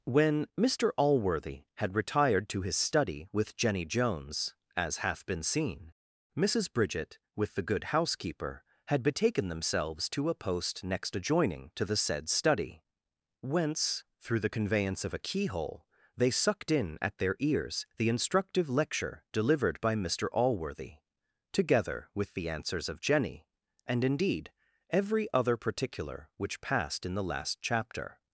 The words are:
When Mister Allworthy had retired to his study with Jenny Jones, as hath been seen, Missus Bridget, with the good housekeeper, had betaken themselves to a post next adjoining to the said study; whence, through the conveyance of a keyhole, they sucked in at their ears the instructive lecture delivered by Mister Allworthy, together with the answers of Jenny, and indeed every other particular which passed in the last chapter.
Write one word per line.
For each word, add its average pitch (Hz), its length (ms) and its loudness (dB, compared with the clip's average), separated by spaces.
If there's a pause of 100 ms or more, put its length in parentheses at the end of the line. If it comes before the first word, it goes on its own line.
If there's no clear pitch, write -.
When 151 420 4 (100)
Mister 226 400 2
Allworthy 95 680 2 (100)
had 95 200 -2
retired 110 540 2
to 95 140 -2
his 92 120 -2
study 95 560 0
with 104 240 0
Jenny 98 300 0
Jones, 80 680 -2 (200)
as 85 300 -2
hath 87 220 -4
been 85 160 -2
seen, 110 500 -2 (420)
Missus 208 340 0
Bridget, - 500 -2 (160)
with 107 180 -2
the - 80 0
good 90 240 0
housekeeper, 80 800 -2 (220)
had 139 180 0
betaken 147 460 2
themselves 80 600 -2
to 147 200 -2
a 165 60 -2
post - 480 -2
next 92 320 -4
adjoining 95 600 0
to 110 100 -2
the 98 100 0
said 76 340 -2
study; 92 520 0 (600)
whence, 156 600 0 (160)
through 117 200 0
the 101 160 -2
conveyance 101 500 0
of 90 80 -2
a 78 80 -6
keyhole, 95 640 -4 (320)
they 123 140 4
sucked - 400 0
in 98 280 0
at - 200 -4
their 95 180 2
ears 120 480 -2 (120)
the 113 120 2
instructive 175 580 0
lecture 135 640 -2
delivered 113 500 2
by 113 120 2
Mister 101 380 -2
Allworthy, 80 680 0 (540)
together 120 640 2
with 101 180 -2
the 85 160 -4
answers 80 400 -4
of 78 140 -8
Jenny, 139 460 0 (380)
and 123 160 0
indeed 135 520 0 (340)
every 208 460 0
other 120 240 4
particular 76 800 -6
which - 240 -4
passed 95 420 -2
in 92 120 -2
the 101 80 0
last 76 360 -4
chapter. - 600 -4 (140)